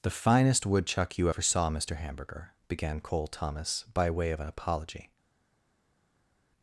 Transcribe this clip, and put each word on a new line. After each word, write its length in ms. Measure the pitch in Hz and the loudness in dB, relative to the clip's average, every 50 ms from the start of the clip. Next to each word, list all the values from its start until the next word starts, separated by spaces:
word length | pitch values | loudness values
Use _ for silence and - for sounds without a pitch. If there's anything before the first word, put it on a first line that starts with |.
| - | -2
"The 60 | 117 | -2
finest 560 | - - - 113 117 127 131 135 127 - - | -4 2 4 6 6 8 6 6 4 2 2
woodchuck 540 | 101 98 98 87 - - 98 90 - - - | 4 2 2 2 2 0 0 -2 -2 0 2
you 100 | 87 | 2
ever 140 | 82 82 - | 2 2 2
saw, 280 | 85 - - 90 85 80 | 0 0 2 2 2 2
Mister 260 | 78 78 - - 80 | 0 -2 -4 -4 -6
Hamburger," 580 | 73 76 71 69 71 69 - - 78 85 - _ _ _ _ | -6 -6 -8 -8 -10 -10 -10 -12 -12 -14 -16 _ _ _ _
began 320 | 87 82 82 78 78 78 | -6 -4 -2 -4 -4 -6
Cole 260 | - - 92 80 76 | -4 -2 -2 -2 -2
Thomas, 560 | - - - 82 76 73 73 80 - - - - - | -4 -6 -6 -4 -4 -4 -4 -6 -6 -6 -6 -8 -4
by 160 | - 92 87 85 | 0 2 2 2
way 220 | 82 87 85 82 | 2 0 0 0
of 80 | 80 80 | -2 -4
an 80 | 73 | -6
apology. 640 | 73 - - - 90 85 76 76 - - - - _ _ _ _ _ _ _ _ _ _ _ _ _ _ _ _ _ _ _ _ _ _ _ _ _ _ _ _ _ _ _ | -10 -10 -6 -2 -2 -2 -2 -4 -8 -14 -16 -16 _ _ _ _ _ _ _ _ _ _ _ _ _ _ _ _ _ _ _ _ _ _ _ _ _ _ _ _ _ _ _